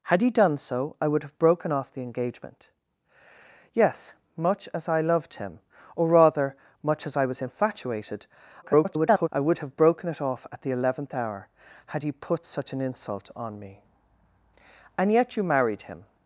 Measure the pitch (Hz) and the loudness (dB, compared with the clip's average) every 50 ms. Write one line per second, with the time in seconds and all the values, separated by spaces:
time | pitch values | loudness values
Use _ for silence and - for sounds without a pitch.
0 | _ - 175 180 233 247 226 240 208 170 147 143 - - 127 123 135 156 - _ | _ 2 2 4 4 2 4 4 4 4 4 0 -4 -4 -4 -4 -4 -6 -4 _
1 | 156 151 147 151 - 139 _ _ 165 160 175 170 - 175 147 139 131 - _ 139 | -2 0 0 0 -2 -4 _ _ 4 4 4 4 0 -2 -2 -2 -4 -6 _ -12
2 | 127 123 113 127 123 123 123 - - - - _ - _ _ _ _ _ _ _ | -12 -8 -6 -4 -4 -4 -6 -10 -16 -18 -18 _ -20 _ _ _ _ _ _ _
3 | _ _ _ _ - - - - - - - - - _ _ 220 220 170 - - | _ _ _ _ -20 -20 -20 -20 -20 -20 -20 -20 -20 _ _ 2 2 2 2 -2
4 | - - - _ _ _ _ 165 165 175 202 - - - - 165 - - 160 160 | -8 -8 -10 _ _ _ _ -2 -2 -2 -2 -2 -6 -8 -8 -6 -4 -2 -2 0
5 | 160 165 170 170 156 - - - 101 98 80 - _ _ _ - - - - - | 2 2 0 0 0 -6 -12 -10 -10 -12 -12 -16 _ _ _ -20 -20 -14 -4 -2
6 | 170 165 165 165 160 156 151 151 139 135 139 _ _ _ _ _ - 151 156 - | 0 4 8 8 8 8 6 2 -2 -2 -4 _ _ _ _ _ -4 -4 -2 -2
7 | - 151 - 147 135 127 127 - 135 123 - - 208 220 208 - - 127 117 107 | -4 -4 -2 -2 0 -2 -2 -6 -8 -10 -2 -2 -2 -2 -2 -6 -6 -6 -6 -6
8 | 101 - 104 104 - _ _ - - - - - - - - 151 160 - - 156 | -6 -8 -12 -12 -12 _ _ -20 -20 -20 -20 -20 -2 4 4 4 4 4 0 0
9 | 160 220 214 - 170 160 - 143 139 156 170 - 156 135 _ - 156 160 170 170 | 4 4 4 2 2 0 0 0 2 2 0 0 -2 -12 _ 6 6 6 6 4
10 | - 175 151 - 147 135 127 - - - - - - 139 127 123 127 127 127 - | -6 -8 -6 -4 -4 -4 -4 -6 -10 -18 -18 -8 -6 -4 -2 0 0 0 0 -2
11 | 143 - - 131 117 110 104 98 98 _ _ _ - - - - _ - - 151 | -8 -6 -6 -4 -4 -4 -6 -10 -14 _ _ _ -20 -20 -20 -20 _ -8 -8 -6
12 | 147 151 139 _ - - 170 160 - - - 151 135 - 139 131 135 131 127 - | -6 -6 -8 _ -4 -4 -4 -4 -2 -6 -6 -6 -6 -6 -6 -4 -4 -4 -6 -6
13 | - - 104 98 - - - - 120 113 104 104 104 98 98 _ _ _ _ _ | -8 -8 -8 -8 -10 -14 -12 -10 -10 -10 -10 -12 -16 -18 -20 _ _ _ _ _
14 | _ _ _ _ _ _ _ _ _ _ _ _ _ - - - - - _ - | _ _ _ _ _ _ _ _ _ _ _ _ _ -20 -20 -20 -20 -10 _ -2
15 | 185 202 214 233 247 - - 220 196 175 147 135 127 113 104 98 - - 90 80 | 0 2 4 2 2 0 -2 -4 0 2 2 2 2 2 -2 -6 -10 -16 -16 -16
16 | 104 _ _ _ _ | -18 _ _ _ _